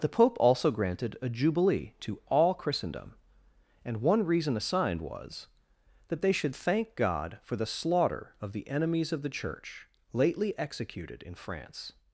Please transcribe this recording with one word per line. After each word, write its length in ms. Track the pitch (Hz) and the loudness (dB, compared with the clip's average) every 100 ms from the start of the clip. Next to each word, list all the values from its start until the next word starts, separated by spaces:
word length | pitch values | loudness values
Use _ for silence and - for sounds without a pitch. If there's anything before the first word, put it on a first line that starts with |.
The 80 | - | 0
pope 260 | - 240 - | 4 4 6
also 320 | 123 131 160 | 4 6 2
granted 440 | 110 95 90 117 - | 2 0 0 -4 -4
a 80 | 127 | -6
jubilee 640 | 117 147 160 185 104 - _ | 2 2 4 4 2 -2 _
to 220 | - 101 - | -8 -8 0
all 280 | 139 170 | 4 4
Christendom, 580 | 190 - 143 90 - - - _ - _ _ _ _ | 2 -4 -4 -4 -8 -12 -20 _ -20 _ _ _ _
and 160 | 127 110 | -6 0
one 240 | 131 226 | 2 4
reason 320 | 170 170 151 113 | 4 2 2 -2
assigned 420 | - 180 131 85 | 0 0 0 0
was, 480 | 80 - - - - _ _ _ _ - _ | -4 -8 -12 -14 -18 _ _ _ _ -20 _
that 140 | 123 | 0
they 100 | 190 | 2
should 240 | 190 147 | 2 0
thank 420 | - - 214 220 - | -2 0 0 -2 0
God 420 | 98 80 82 107 | 0 0 -4 -10
for 160 | - 110 | -6 -4
the 80 | 113 | -2
slaughter 680 | - 165 175 156 - - _ | -2 0 2 2 0 -10 _
of 140 | 101 | -8
the 120 | 101 - | -8 -4
enemies 440 | 143 160 165 160 | -2 0 0 0
of 100 | 151 | -2
the 80 | 143 | -4
church, 580 | - 85 - - - - _ _ | -4 -6 -6 -14 -18 -20 _ _
lately 440 | 117 151 - 214 - | 2 2 2 -4 -2
executed 640 | 147 - 113 - 82 - | -6 -6 -8 -8 -10 -12
in 140 | - 87 | -12 -10
France. 560 | - 82 - - - - _ | -8 -8 -8 -14 -16 -18 _